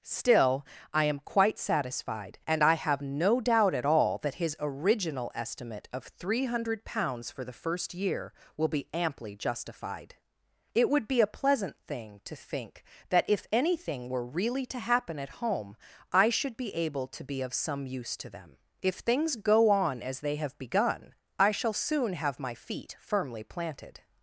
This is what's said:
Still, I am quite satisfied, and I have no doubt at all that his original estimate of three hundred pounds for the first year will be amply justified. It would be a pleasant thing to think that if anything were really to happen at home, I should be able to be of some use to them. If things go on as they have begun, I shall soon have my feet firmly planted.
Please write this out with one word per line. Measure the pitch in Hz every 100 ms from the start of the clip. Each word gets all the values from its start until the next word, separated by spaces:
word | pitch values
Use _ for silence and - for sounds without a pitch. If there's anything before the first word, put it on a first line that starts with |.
Still, | - - - 208 131 135 - - -
I | 156
am | 151 143
quite | - 202 202 226
satisfied, | - 160 127 - - 110 101 - -
and | 156
I | 151
have | 165 156 139
no | 139 139 180 254
doubt | 233 226 202
at | 139
all | 139 156 110 101
that | 147
his | - 165 147
original | 147 135 175 226 175 135 120
estimate | 117 113 - 120 107 -
of | 131
three | - _ 175 233
hundred | 262 233 226 220
pounds | - 226 165 120 120
for | -
the | 127 -
first | 165 175 -
year | 175 196 123 95 _ -
will | - 156
be | 143 -
amply | 170 170 - 110
justified. | 101 135 117 - - 98 92 78 - _ _ _ _ _
It | 226 240
would | 285 214
be | 254
a | 214
pleasant | - 277 269 190 -
thing | - 135 110 104
to | - -
think | - 139 113 - _ - -
that | 180 -
if | 202 -
anything | 226 311 349 - 131 123
were | 127
really | 123 151 220 262 254
to | -
happen | 202 240 240 151
at | 139 -
home, | 240 156 101 104 - - -
I | 185 220
should | - 277
be | 226 247
able | - 165 143 127
to | -
be | 143 139
of | 127
some | - - 143
use | 135 127 120 -
to | 120
them. | 95 85 67 _ _
If | 185 -
things | - 254 320
go | 269 208 220 220
on | 202 170 127
as | 123 135
they | 147 151
have | 147 _
begun, | 123 185 233 90 - _ _ -
I | 202
shall | 202 226
soon | 208 - 302 233
have | 165 147 131
my | 131
feet | 120 - 185 - -
firmly | - 202 143 113
planted. | 110 - 170 147 73 - _ _